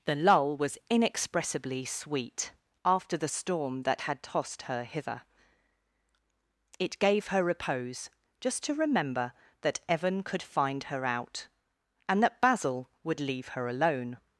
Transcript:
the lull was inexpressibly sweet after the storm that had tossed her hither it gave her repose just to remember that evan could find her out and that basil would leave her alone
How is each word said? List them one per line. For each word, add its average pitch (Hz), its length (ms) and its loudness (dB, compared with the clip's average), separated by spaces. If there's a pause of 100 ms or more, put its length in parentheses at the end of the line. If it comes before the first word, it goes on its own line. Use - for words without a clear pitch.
the 151 100 0
lull 147 420 6
was 143 200 -2 (120)
inexpressibly 151 960 0
sweet - 680 -6 (300)
after 185 340 2
the 151 100 0
storm 139 560 -2
that - 180 0
had - 240 -4
tossed - 400 -4
her 120 220 -4
hither 120 380 -6 (1600)
it - 200 -4
gave 202 300 2
her 196 140 2
repose 131 680 -4 (280)
just - 260 -2
to 294 100 -2
remember 151 580 0 (280)
that - 280 0
evan 185 340 0
could 190 200 -4
find 139 420 -2
her 131 220 -4
out 120 420 -4 (600)
and 190 140 4
that - 200 2
basil 139 460 2 (160)
would 160 160 -2
leave 135 300 -4
her 123 180 -4
alone 127 500 0 (220)